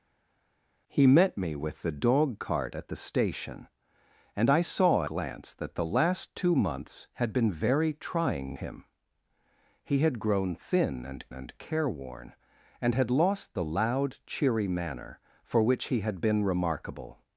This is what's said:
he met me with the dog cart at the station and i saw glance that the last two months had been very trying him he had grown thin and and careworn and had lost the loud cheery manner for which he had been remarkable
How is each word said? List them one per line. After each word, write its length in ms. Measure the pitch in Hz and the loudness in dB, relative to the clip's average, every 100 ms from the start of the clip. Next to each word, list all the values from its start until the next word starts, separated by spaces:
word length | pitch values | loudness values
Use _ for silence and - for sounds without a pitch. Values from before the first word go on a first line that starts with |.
| _ _ _ _ _ _ _ _ _ | _ _ _ _ _ _ _ _ _
he 200 | - 135 | 4 8
met 280 | 143 190 - | 8 6 0
me 200 | 90 73 | -4 -2
with 260 | 76 - | -6 -4
the 80 | 87 | -6
dog 480 | 73 117 139 151 107 | 0 2 2 2 -2
cart 380 | - 78 62 67 | -4 -2 -2 -8
at 140 | - | -8
the 60 | 87 | -10
station 720 | - 131 104 - - 64 120 _ _ _ _ _ _ - | -4 -2 -2 -2 -10 -12 -14 _ _ _ _ _ _ 0
and 120 | 117 | 2
i 140 | 151 | 2
saw 420 | 175 - 185 110 | 0 2 4 4
glance 480 | 76 82 76 57 - | 0 -4 -4 -8 -16
that 220 | - 82 | -10 -8
the 100 | - | -4
last 500 | 82 110 165 185 - | -2 0 0 -2 -8
two 200 | - 180 | -2 2
months 520 | 156 90 67 - - - | 2 2 -2 -10 -14 -18
had 200 | - 120 | -4 -2
been 180 | 113 113 | 2 0
very 400 | 82 107 143 160 | 0 0 2 0
trying 640 | 147 - 170 165 76 67 | -4 -6 -2 -2 -2 -4
him 320 | 67 73 52 - _ _ _ _ _ _ _ _ _ | -6 -8 -10 -18 _ _ _ _ _ _ _ _ _
he 160 | - 143 | -2 2
had 220 | 156 120 | 2 0
grown 340 | 107 98 95 | 2 2 2
thin 500 | 87 - 185 117 64 | -4 -2 0 0 -2
and 240 | 64 65 - | -6 -10 -10
and 240 | 65 65 - | -12 -12 -14
careworn 760 | - 156 147 76 65 60 60 - _ _ _ _ | -6 -2 -2 -4 -10 -12 -14 -20 _ _ _ _
and 160 | 123 120 | 0 2
had 140 | 120 | 2
lost 440 | 127 180 202 - | 4 2 0 -6
the 100 | - | -4
loud 520 | 80 85 113 131 139 - - | -2 0 0 0 -2 -6 -14
cheery 400 | - 139 113 101 | 0 2 2 0
manner 540 | 87 85 64 55 - _ _ | 0 -2 -6 -10 -16 _ _
for 180 | _ 120 | _ 2
which 240 | 110 127 - | 2 0 0
he 140 | 120 | -2
had 200 | 107 92 | -2 0
been 220 | 110 107 | 0 2
remarkable 800 | 98 90 87 78 - 71 60 - _ | 2 2 0 -2 -6 -10 -12 -16 _